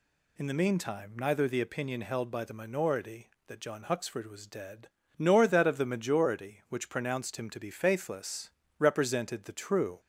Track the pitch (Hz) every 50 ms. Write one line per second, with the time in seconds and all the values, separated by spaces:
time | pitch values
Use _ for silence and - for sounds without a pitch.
0 | _ _ _ _ _ _ _ - 147 139 135 147 180 202 196 180 - - 104 98
1 | 101 101 110 117 127 143 147 139 143 131 127 123 117 - - - 147 135 127 120
2 | 113 - 131 127 123 120 117 117 113 - 110 110 110 113 120 143 160 165 143 123
3 | 98 110 110 117 117 _ _ _ _ - 117 110 - 120 107 107 110 - 170 175
4 | - - - 131 107 110 104 101 104 - - 110 95 95 104 113 - - _ _
5 | _ _ _ - 151 170 190 220 233 208 180 170 170 160 143 135 139 123 123 117
6 | 113 123 143 160 165 139 110 95 98 101 110 - _ _ 127 120 - - - 131
7 | 120 123 127 131 123 - - - 117 107 - 117 - 104 - - - 185 196 185
8 | - - 101 95 - - - - - - _ _ _ _ _ _ 151 151 147 -
9 | 143 123 127 120 113 - 123 110 101 - - - - - 196 190 135 92 90 92
10 | _